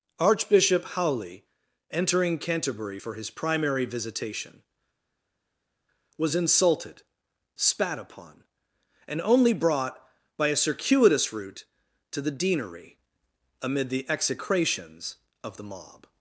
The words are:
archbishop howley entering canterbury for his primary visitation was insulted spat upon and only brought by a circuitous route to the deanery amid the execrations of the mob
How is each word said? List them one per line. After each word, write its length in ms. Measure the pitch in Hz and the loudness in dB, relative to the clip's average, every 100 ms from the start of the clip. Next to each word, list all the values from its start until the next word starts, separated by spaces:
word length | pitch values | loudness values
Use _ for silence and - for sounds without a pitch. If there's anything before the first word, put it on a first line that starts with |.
| _ - | _ 2
archbishop 640 | 175 208 - 202 - 180 - | 2 4 4 4 6 2 0
howley 500 | - 170 127 90 98 _ _ _ _ _ | -2 0 -2 -6 -14 _ _ _ _ _
entering 480 | 160 185 180 175 165 | -2 0 2 0 -2
canterbury 640 | - 165 139 107 107 | -2 -2 -4 -6 -8
for 200 | 98 113 | -8 -10
his 160 | 107 110 | -10 -12
primary 540 | - 160 160 151 131 | -6 -2 0 0 0
visitation 800 | 123 120 110 107 110 101 - - _ _ _ _ _ _ _ _ _ _ _ _ _ _ _ - | -2 -4 -6 -6 -8 -8 -12 -18 _ _ _ _ _ _ _ _ _ _ _ _ _ _ _ -4
was 180 | 156 160 | -2 0
insulted 640 | 170 - 180 160 87 - _ _ _ _ _ - | 2 4 4 2 -4 -18 _ _ _ _ _ -2
spat 420 | - - 185 139 | -2 0 -4 -4
upon 460 | 98 - 85 76 _ _ _ _ _ _ - | -10 -16 -18 -20 _ _ _ _ _ _ -8
and 140 | 151 | -4
only 320 | 180 254 240 | 4 6 6
brought 460 | 180 165 143 131 - _ _ _ - | 4 2 2 -2 -8 _ _ _ -2
by 100 | 151 | 0
a 80 | 147 | 2
circuitous 760 | - 139 - 269 220 139 - | 0 -2 2 6 8 6 0
route 320 | 110 98 - - _ _ _ _ | -6 -10 -14 -20 _ _ _ _
to 100 | - | -6
the 100 | 143 | -4
deanery 680 | 135 190 165 104 85 80 _ _ _ _ _ _ _ | -2 0 0 -2 -12 -16 _ _ _ _ _ _ _
amid 280 | 131 139 131 | -4 -2 -2
the 160 | 131 131 | -4 -4
execrations 1040 | 151 - 135 - 190 165 - 82 80 - - _ _ | -4 -2 -4 -2 0 0 -4 -8 -14 -14 -14 _ _
of 140 | 117 101 | -12 -12
the 80 | |
mob 420 | 104 95 78 - - _ | -12 -14 -16 -20 -20 _